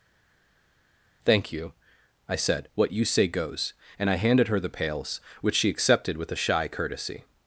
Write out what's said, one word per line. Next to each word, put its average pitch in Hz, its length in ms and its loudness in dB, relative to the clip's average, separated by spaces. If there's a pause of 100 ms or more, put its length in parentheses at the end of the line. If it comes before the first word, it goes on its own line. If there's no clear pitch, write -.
(1200)
"Thank 104 280 4
you," 80 200 -8 (560)
I 92 60 0
said. 80 400 -2
"What 107 160 2
you 107 140 0
say 104 220 2
goes," 80 460 -6 (240)
and 101 120 0
I 95 60 2
handed 113 320 4
her 107 120 0
the 87 100 -4
pails, 76 500 -6 (220)
which 104 140 0
she 104 140 2
accepted 98 480 2
with 80 140 -6
a 90 40 -4
shy 80 320 0
courtesy. - 560 -8 (240)